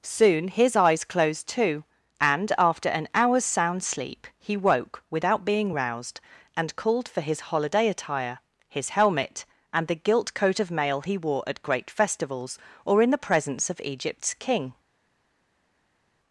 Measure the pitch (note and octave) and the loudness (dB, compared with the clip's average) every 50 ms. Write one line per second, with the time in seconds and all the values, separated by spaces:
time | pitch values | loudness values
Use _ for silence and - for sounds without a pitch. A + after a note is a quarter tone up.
0 | - - - - A3+ G#3 E3+ D#3 E3 F#3+ - G#3+ A#3+ B3+ - G#3+ F3+ E3 D#3+ D#3+ | -12 -12 2 4 6 6 6 4 0 -4 2 2 2 4 4 6 6 6 4 2
1 | - - - F3+ D#3+ D#3 D#3 - - - - B3 A#3 F3+ D3+ D3+ D3+ _ _ _ | -2 -4 0 2 2 2 0 -4 -10 -8 -2 0 0 0 0 -2 -8 _ _ _
2 | _ _ _ _ D3+ C#3+ C#3+ D#3 G3+ G#3+ - - F3+ E3+ E3 - - F3+ - D#3+ | _ _ _ _ 4 4 4 2 2 0 2 4 4 4 4 2 -2 -2 -2 -2
3 | D#3 - - A3 A#3+ B3 B3 B3+ - - - - E3+ E3+ F3 F#3 - - - D3 | -4 0 2 2 4 4 4 2 0 0 0 0 0 0 0 -4 -4 -6 -6 -6
4 | B2+ C3+ B2+ _ - - _ _ _ - G#3 G3+ F#3 G3 D3 B2 - - - - | -6 -8 -10 _ -18 -20 _ _ _ -4 -4 2 4 4 4 4 0 -6 -14 -20
5 | _ _ D#3+ D#3+ D#3 F3+ G#3+ - F3+ G#3 G#3 G#3+ G#3+ G3 E3 D3 B2+ A#2+ A#2 A#2 | _ _ -4 -2 0 0 0 0 0 -2 0 0 0 -2 -2 -2 -4 -4 -6 -8
6 | B2 - - - _ - - - _ _ _ - E3 D#3 - - - A3 A3+ B3 | -10 -12 -16 -18 _ -20 -20 -20 _ _ _ -4 -4 -4 -6 -4 -2 0 0 0
7 | A#3+ - - F#3 D3 D3 D#3 - - - E3+ D#3 D3 D3+ G3+ G#3 A#3 A3 F#3 - | -2 -4 -6 -6 -2 -2 -4 -4 -4 -4 -2 -2 -2 0 0 2 2 2 -2 -4
8 | - - C#3+ C3+ B2+ A#2+ B2 - _ _ _ _ _ _ - C#3+ C3 - - G3+ | -6 -6 -6 -4 -4 -6 -10 -12 _ _ _ _ _ _ -8 -6 -6 -2 2 4
9 | G#3+ G#3 F3 C#3+ C3 - _ - - _ _ _ _ _ - E3 E3 D#3 F3 D#3+ | 4 4 4 0 -2 -4 _ -16 -16 _ _ _ _ _ -4 -2 -2 -2 -4 -2
10 | _ G#3 G#3+ A#3+ - - _ - G3+ F#3+ F#3+ - G#3 E3+ E3+ D#3 D3 C#3+ C#3 C#3 | _ 2 2 2 0 -2 _ 0 0 0 2 0 -4 -2 -2 -2 0 0 -2 -2
11 | D3 E3+ G3+ F#3+ E3 D#3 C#3+ C3 - - D3 - - D3+ C3+ A#2+ - - - - | -2 -4 -6 -4 -2 -2 -2 -2 -2 -6 -8 -8 -2 -2 -2 -2 -2 -8 -2 -2
12 | G#3+ F#3 - - D#3+ C3+ C#3 B2+ B2 C3 - - - - - - _ - G3 G#3 | 0 0 0 -6 -6 -6 -6 -8 -8 -10 -12 -16 -18 -20 -20 -10 _ 2 4 4
13 | A#3 B3 C#4 C#4+ - - F#3+ D#3 - D3 C3 A2 - - E3+ - - C#3+ C#3 C3 | 4 4 2 -2 0 0 0 0 2 -2 -6 -6 -6 -6 -6 -8 -8 -10 -10 -6
14 | - - - _ - - - _ - - B3+ F#3+ C3 C3 - _ _ _ _ _ | -8 -8 -8 _ -10 -10 -10 _ -4 -2 -2 -2 -2 -6 -12 _ _ _ _ _
15 | _ _ _ _ _ _ _ _ _ _ _ _ _ _ _ _ _ _ _ _ | _ _ _ _ _ _ _ _ _ _ _ _ _ _ _ _ _ _ _ _
16 | _ _ _ _ _ _ | _ _ _ _ _ _